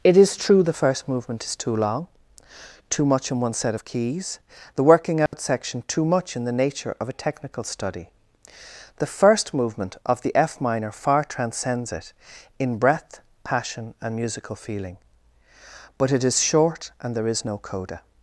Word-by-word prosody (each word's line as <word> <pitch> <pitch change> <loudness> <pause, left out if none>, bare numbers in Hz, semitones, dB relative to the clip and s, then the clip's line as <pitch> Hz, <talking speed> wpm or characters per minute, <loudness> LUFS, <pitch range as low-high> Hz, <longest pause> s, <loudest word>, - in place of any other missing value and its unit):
It 180 - +8
is 195 -1 +9
true 195 -2 +6
the 165 -2 +1
first 135 -4 0
movement 125 -3 -4
is - - -3
too 120 - -3
long, 110 +10 -1 0.8
too 150 - +2
much 135 -1 +2
in 130 -3 -2
one 120 -1 -1
set 110 +1 -1
of 110 - -7
keys, 125 +10 -5 0.4
the 135 - +2
working 165 +1 +7
out 150 0 0
section 125 -2 -3
too 160 - +1
much 180 -2 0
in 120 - -4
the 120 - -2
nature 135 +3 -1
of - - -4
a - - -5
technical 150 -1 -7
study. - - -7 0.9
The - - -1
first 205 +1 +5
movement 115 -8 -3
of 125 - +1
the - - -3
F 160 - +2
minor 115 -4 -2
far 145 +3 +2
transcends 120 -2 -4
it - - -10 0.5
in 125 -4 -1
breadth, - - +2 0.2
passion 115 -1 -4
and 115 0 -5
musical 115 -1 -5
feeling, 100 -4 -9 1.0
but 135 +1 +2
it 130 -2 +2
is 125 -2 +4
short 160 +1 +3
and 120 -1 -6
there 110 -1 -2
is 115 0 0
no 105 -3 -5
coda. 95 -2 -9
125 Hz, 180 wpm, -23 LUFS, 115-150 Hz, 1.0 s, is